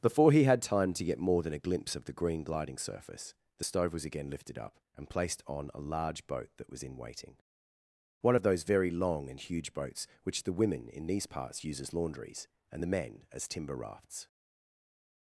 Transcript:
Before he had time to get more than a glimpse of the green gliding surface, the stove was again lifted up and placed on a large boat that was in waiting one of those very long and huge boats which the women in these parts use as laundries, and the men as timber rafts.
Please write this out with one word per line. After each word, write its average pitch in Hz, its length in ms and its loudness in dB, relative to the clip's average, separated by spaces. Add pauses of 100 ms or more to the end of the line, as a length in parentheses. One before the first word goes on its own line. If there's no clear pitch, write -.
Before 151 300 8
he 147 140 8
had 127 180 6
time 95 300 2
to 90 100 -4
get 80 160 0
more 90 240 4
than 78 100 -2
a 73 60 -6
glimpse - 360 -2
of 69 100 -10
the 69 80 -8
green 82 300 0
gliding 76 360 -4
surface, - 560 -12 (240)
the - 60 -6
stove 87 300 2
was 78 120 -4
again 71 260 -6
lifted 69 260 -10
up 55 220 -12 (160)
and 71 140 -12
placed 87 360 -2
on 71 300 -6
a 73 60 -10
large 78 440 -4
boat 64 300 -8
that - 140 -16
was - 140 -12
in 65 140 -10
waiting 60 400 -14 (840)
one 123 140 6
of 120 80 6
those 92 220 4
very 95 280 6
long 85 380 0
and 65 120 -12
huge 82 340 -4
boats 69 320 -6 (160)
which - 220 -4
the 95 80 -2
women 85 360 2
in 78 180 -8
these 95 200 0
parts - 360 -8
use 73 160 -6
as 67 140 -10
laundries, 80 560 -4 (220)
and 82 120 -6
the 87 120 0
men 67 400 -4
as - 160 -10
timber 71 260 -6
rafts. - 540 -12 (960)